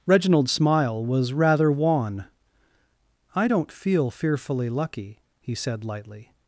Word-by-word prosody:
Reginald's 180 Hz, -8 st, +4 dB
smile 145 Hz, -6 st, +2 dB
was 130 Hz, +1 st, -1 dB
rather 155 Hz, 0 st, +4 dB
wan. 140 Hz, -, 0 dB, 1.1 s
"I 225 Hz, -, +2 dB
don't 225 Hz, -10 st, 0 dB
feel 180 Hz, -10 st, 0 dB
fearfully 135 Hz, -3 st, -3 dB
lucky," 115 Hz, -7 st, -7 dB, 0.2 s
he 120 Hz, -, -8 dB
said 115 Hz, -2 st, -6 dB
lightly. 105 Hz, -, -12 dB
135 Hz, 120 wpm, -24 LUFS, 115-155 Hz, 1.1 s, Reginald's